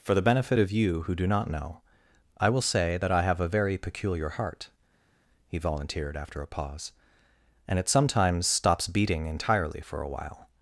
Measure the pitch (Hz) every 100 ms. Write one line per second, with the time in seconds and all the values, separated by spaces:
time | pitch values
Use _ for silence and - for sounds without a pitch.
0 | - 98 101 127 127 123 98 107 104 82
1 | 80 87 90 104 - 76 73 78 _ _
2 | _ _ _ - 104 127 - 104 85 87
3 | 92 90 92 85 85 107 101 95 - -
4 | 101 85 78 - 98 - - _ _ _
5 | _ _ _ _ _ 80 82 76 73 87
6 | 73 76 73 - 71 - 71 71 - _
7 | _ _ _ _ _ _ - 92 - 139
8 | 143 - 92 87 90 - - 85 - 101
9 | 104 80 80 78 - 107 80 - - 71
10 | 71 69 73 - - _